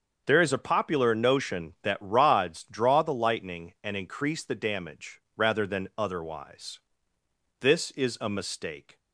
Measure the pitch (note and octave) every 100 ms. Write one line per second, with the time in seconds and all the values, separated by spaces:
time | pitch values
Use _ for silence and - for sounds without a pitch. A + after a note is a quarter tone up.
0 | _ _ - D3+ D#3+ C3+ - F3 - D3+
1 | A#2+ A2 A#2+ C#3 - F#2 D#2+ - G#2 G2
2 | G2+ A2+ D3 A#2 F2+ D#2+ - G2 B2 C#3+
3 | D#3+ C3 A2+ A#2 F#2+ F2 E2+ _ G#2 G2+
4 | F#2 - C#3+ D#3+ - A2+ A2 G2+ E2+ C#2
5 | - - _ - A2 G#2+ G2+ G2 F#2+ -
6 | G#2 F2+ E2 D#2 C#2 - - - _ _
7 | _ _ _ _ _ _ B2 E3 - -
8 | B2+ A2+ A2+ G2+ - - F2 D2 _ _
9 | _